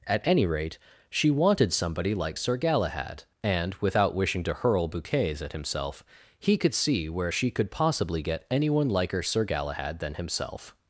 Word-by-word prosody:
At - - 0
any - - +6
rate 80 -1 -3 0.3
she 155 - +3
wanted 180 +7 +4
somebody 85 +4 0
like 80 -5 -3
Sir 125 0 0
Galahad, 155 +1 -1 0.2
and, 95 -2 0
without 100 -1 +2
wishing 95 -2 0
to - - -1
hurl 85 -2 +2
bouquets 80 -1 -2
at 75 - -7
himself, 75 -2 -5 0.4
he 205 +1 +4
could 175 -4 +2
see 85 - +2
where 85 0 -2
she 125 +9 +1
could 110 -3 -2
possibly 145 - 0
get 80 +2 -4
anyone 150 +1 +3
liker 90 -2 0
Sir 110 +5 +2
Galahad 75 -3 -4
than 75 -2 -5
himself. 85 +1 -5
90 Hz, 170 wpm, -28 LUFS, 80-125 Hz, 0.4 s, any